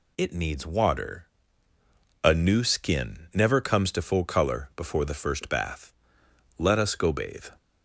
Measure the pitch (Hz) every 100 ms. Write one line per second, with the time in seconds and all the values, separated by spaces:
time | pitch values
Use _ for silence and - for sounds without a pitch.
0 | _ - 90 85 82 71 - 90 101 62
1 | 50 - - _ _ _ _ _ _ _
2 | _ _ 78 80 85 110 120 - - 73
3 | 58 50 80 95 110 131 - 104 95 -
4 | - 95 87 92 71 60 69 - - 78
5 | 71 69 73 67 - 64 50 - - _
6 | _ _ _ _ _ - 85 107 104 -
7 | 85 71 50 - - - _ _